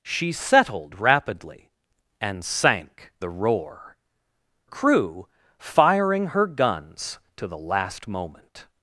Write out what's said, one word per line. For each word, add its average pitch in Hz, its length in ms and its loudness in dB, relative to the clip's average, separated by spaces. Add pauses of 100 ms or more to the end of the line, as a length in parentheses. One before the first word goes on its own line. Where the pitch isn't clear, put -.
She - 280 -4
settled 95 680 2
rapidly 107 680 0 (500)
and 95 240 -4
sank - 680 0 (100)
a 87 60 -6
roar, 92 640 -4 (680)
crew 101 600 0 (320)
firing 196 720 2
her 202 180 0
guns 98 720 -4 (180)
to 104 100 -8
the 85 120 -10
last 92 480 -4
moment. 90 600 -10 (160)